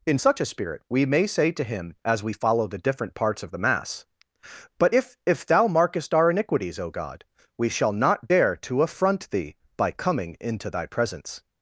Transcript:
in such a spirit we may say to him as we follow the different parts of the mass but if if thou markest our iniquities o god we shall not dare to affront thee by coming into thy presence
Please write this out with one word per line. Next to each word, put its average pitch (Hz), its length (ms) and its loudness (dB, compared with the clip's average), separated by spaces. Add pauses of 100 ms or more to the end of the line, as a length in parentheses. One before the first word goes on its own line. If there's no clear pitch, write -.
in 147 100 2
such 277 260 2
a 143 40 0
spirit - 440 -8
we 131 160 2
may 147 220 2
say 165 240 0
to 156 140 -6
him 92 400 -8
as 113 180 0
we 107 100 -4
follow 113 360 0
the 95 100 -8
different 127 360 -4
parts 107 280 -2
of 87 80 -12
the 90 80 -10
mass 104 460 -2 (720)
but 180 160 4
if 254 240 0 (100)
if 175 200 0
thou 196 220 4
markest 170 460 0
our 165 160 4
iniquities 147 480 -2
o 87 140 -6
god 73 320 -8 (340)
we 120 120 0
shall 110 240 0
not 135 340 0
dare 160 320 4
to 131 240 -2
affront 185 480 0
thee 80 260 -4 (220)
by 101 140 0
coming 95 500 -4
into 113 300 -6
thy 85 160 -6
presence - 560 -4 (180)